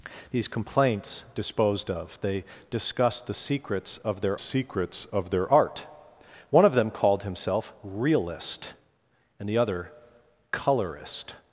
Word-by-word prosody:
These 120 -4 0
complaints 115 -1 0
disposed 105 -3 0
of, - - -6
they 100 -2 -2 0.3
discussed 120 0 0
the - - -3
secrets 135 -9 -3
of 105 -3 -4
their 100 0 -1
secrets 125 -9 -3
of - - -3
their - - 0
art. - - +5 0.6
One 165 +7 +9
of 205 - +7
them 110 - +4
called 100 -1 +3
himself" 95 -3 -3
realist," 100 - -1 0.7
and 100 - -8
the 115 +3 +1
other 95 -3 0 0.6
"colorist." - - -1
105 Hz, 125 wpm, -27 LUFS, 100-125 Hz, 0.7 s, One